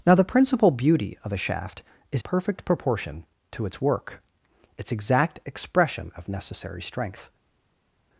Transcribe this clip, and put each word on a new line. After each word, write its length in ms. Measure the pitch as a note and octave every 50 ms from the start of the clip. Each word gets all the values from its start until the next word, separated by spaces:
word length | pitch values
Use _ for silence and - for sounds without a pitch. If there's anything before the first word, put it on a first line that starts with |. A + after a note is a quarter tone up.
| _
Now 100 | F3 F#3
the 100 | F3 F#3
principal 460 | - - B3+ C4+ - C4+ - A3 F3+
beauty 460 | C#3 A#2 B2 D3+ E3 - G#2+ F#2 F2+ _ -
of 80 | G#2
a 60 | G2+
shaft 460 | F#2+ - - - E2+ F#2 G2+ - - - _ _ _ _ _
is 120 | -
perfect 480 | B2 - - - F3+ - - F#3+ - -
proportion 600 | - F3 - - C3+ A#2 - - D#2+ C#2+ E2 - _ _ _ _ _
to 140 | - - A2
its 140 | F#2 - -
work, 420 | C3 C#3+ B2+ - _ - - - _ _ _ _ _ _ _ _ _ _ _
its 140 | - A2 -
exact 480 | B2 G#2+ G2+ - B2+ B2+ D3+ - - - _
expression 680 | C#3+ - - - - - F3+ E3+ C#3 - - F2 E2+ _
of 100 | - F2+
necessary 540 | - G2 F#2+ - - - - - F#2 F2+ F2
strength. 480 | E2 - - B2+ A#2+ F#2+ G2+ - - - _ _ _ _ _ _ _ _ _ _ _ _ _ _ _ _ _